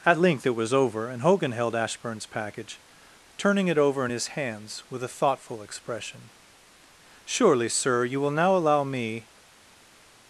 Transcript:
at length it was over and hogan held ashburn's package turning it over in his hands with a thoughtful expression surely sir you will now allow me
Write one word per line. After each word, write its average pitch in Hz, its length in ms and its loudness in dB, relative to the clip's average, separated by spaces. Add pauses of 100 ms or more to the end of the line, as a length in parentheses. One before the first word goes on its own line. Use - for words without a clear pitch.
at 170 160 6
length 170 280 2
it 123 80 2
was 113 180 0
over 117 360 0
and 127 120 -10
hogan 165 300 2
held 117 240 -2
ashburn's 113 500 -6
package 107 560 -10 (560)
turning 202 300 2
it 165 100 2
over 139 260 2
in 123 80 -2
his 120 180 -4
hands 107 640 -8
with 127 140 -8
a 123 100 -10
thoughtful 131 480 -2
expression 113 720 -12 (920)
surely 139 420 4
sir 123 380 0
you 135 160 -4
will 143 100 0
now 170 240 2
allow 151 300 2
me 117 420 -6 (1040)